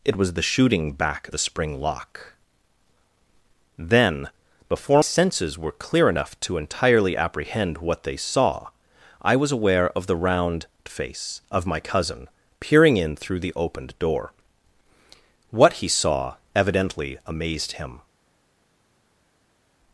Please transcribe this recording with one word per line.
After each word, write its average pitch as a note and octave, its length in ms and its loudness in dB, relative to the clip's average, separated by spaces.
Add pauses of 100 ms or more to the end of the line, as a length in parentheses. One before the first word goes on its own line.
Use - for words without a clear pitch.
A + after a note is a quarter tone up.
It - 120 0
was F#2 180 0
the E2+ 80 -2
shooting F2+ 520 2
back D2 380 -4
the - 80 -8
spring D#2 400 -6
lock. C#2 540 -8 (1400)
Then, E2+ 520 2 (400)
before C#3+ 340 4
senses F#2 580 0
were D#2+ 260 -8
clear D#3+ 240 4
enough D#2 320 -2
to F2+ 160 -4
entirely G2+ 600 2
apprehend E2 600 -4
what E2+ 260 -4
they C#2 140 -6
saw, - 500 0 (540)
I A#2 160 2
was C#3 140 0
aware F#2+ 400 2
of F#2 160 -4
the F#2 100 0
round, F2 500 0 (220)
face - 520 -10 (100)
of F#2 160 -2
my D#2+ 140 -2
cousin - 480 -4 (320)
peering D3+ 360 6
in D#2 200 0
through F#2 220 -6
the E2+ 160 -4
opened C#2+ 440 -6
door. D#2 340 -2 (1160)
What C3 240 6
he F2+ 140 -6
saw C2+ 460 0 (200)
evidently F#2 720 0
amazed D#2+ 460 -6
him. B1+ 280 -12 (1900)